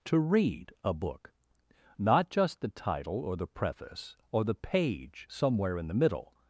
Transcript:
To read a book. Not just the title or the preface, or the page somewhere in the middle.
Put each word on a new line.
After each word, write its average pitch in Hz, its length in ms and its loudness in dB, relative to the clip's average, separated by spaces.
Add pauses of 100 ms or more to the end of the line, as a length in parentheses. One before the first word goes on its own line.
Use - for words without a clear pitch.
To 160 140 4
read 160 540 2 (100)
a 98 100 0
book. 78 380 -6 (640)
Not 123 340 4
just - 300 0
the 120 80 -4
title 80 500 -4
or 87 180 -4
the 85 100 -4
preface, - 680 -6 (140)
or 110 140 0
the 107 100 0
page 110 720 -4
somewhere 98 500 0
in 82 100 -4
the 85 60 -4
middle. 113 420 0 (140)